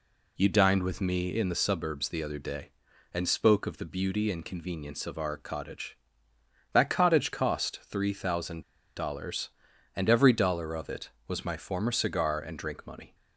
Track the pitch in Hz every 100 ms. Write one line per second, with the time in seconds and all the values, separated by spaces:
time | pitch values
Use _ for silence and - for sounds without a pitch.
0 | _ _ _ - 95 104 95 95 92 -
1 | 92 90 90 101 92 87 - 90 80 73
2 | - 82 76 73 71 71 - _ _ _
3 | _ 90 90 - 113 104 - 85 82 90
4 | 95 104 107 85 82 90 80 82 71 71
5 | 87 80 78 76 - 73 71 - - -
6 | _ _ _ _ _ _ _ 120 139 -
7 | 180 160 - - 127 85 - - - 101
8 | 101 98 92 87 - 82 - _ _ -
9 | 78 71 82 - - _ _ _ _ -
10 | 95 117 135 110 95 87 80 80 80 -
11 | - _ - 92 90 80 - 92 110 -
12 | 110 82 78 78 80 80 78 73 - -
13 | - _ _